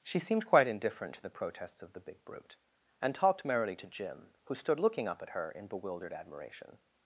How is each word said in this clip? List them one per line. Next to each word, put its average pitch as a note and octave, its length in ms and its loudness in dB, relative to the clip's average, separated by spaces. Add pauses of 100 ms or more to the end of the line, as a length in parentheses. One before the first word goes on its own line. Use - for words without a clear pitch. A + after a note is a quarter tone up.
She - 140 -2
seemed A3 300 2
quite C#3 200 10
indifferent G#2+ 480 -2
to - 60 -18
the F#2 80 -10
protests - 540 -8
of F2+ 100 -18
the F#2 60 -14
big - 260 -16
brute, - 300 -16 (480)
and C3+ 100 2
talked F#3+ 320 4
merrily A#2 300 2
to G2 120 -14
Jim, F2 440 -8 (140)
who C#3 100 -2
stood D3+ 240 0
looking F3+ 280 2
up F2 140 -4
at - 100 -10
her E2 200 -4
in G2+ 160 -12
bewildered F#2 460 -6
admiration. D#2 680 -12 (260)